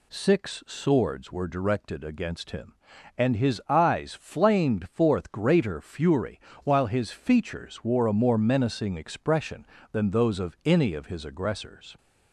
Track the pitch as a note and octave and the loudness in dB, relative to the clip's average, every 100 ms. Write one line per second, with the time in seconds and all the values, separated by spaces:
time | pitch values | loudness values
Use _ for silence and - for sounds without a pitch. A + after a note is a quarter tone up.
0 | _ - - G3 - - - - - C#3 | _ -2 2 2 0 -16 -14 -6 2 4
1 | F#2 C2+ - F2+ F2+ F2 F#2+ G#2 - D#2 | 2 -2 -10 -6 -6 -2 -2 -2 -4 -10
2 | D2+ D#2 E2+ E2+ - D2+ B1 _ _ - | -8 -6 -6 -6 -10 -12 -12 _ _ -20
3 | - - B2+ G#2+ C3+ G#2 - D3 E3+ G2 | -18 -2 0 2 0 -2 0 2 2 0
4 | D2 - - D3 G#3 G#3 D3+ G2+ - - | -6 -16 -12 2 4 4 2 0 -4 2
5 | E3 A2 - A2+ A2 E3+ A2 D#2 - - | 2 2 -2 -2 4 4 2 -6 -12 0
6 | E3+ C#3+ C2+ - - - - C#3 A#2+ B2+ | 2 2 0 -12 -20 -10 0 2 2 -2
7 | A2 - - B3 - - - - A2+ B2 | -4 -6 2 2 2 -12 -14 -8 -2 2
8 | A2+ G#2 B2 A2 A2 C3+ A#2+ - G#2 E2+ | 2 2 4 4 4 2 0 -2 -6 -6
9 | - - - D#3+ - - - - - A2 | -10 -8 -2 -2 -2 -14 -18 -20 -6 -2
10 | G#2 A2 A#2+ F#2+ F2+ _ D3 F3 B2 D2+ | 0 2 2 0 -6 _ 2 2 2 -4
11 | D2 F2 D2+ C#2 G2 G#2 - - - - | -8 -10 -10 -6 -6 -6 -10 -18 -20 -20
12 | _ _ _ | _ _ _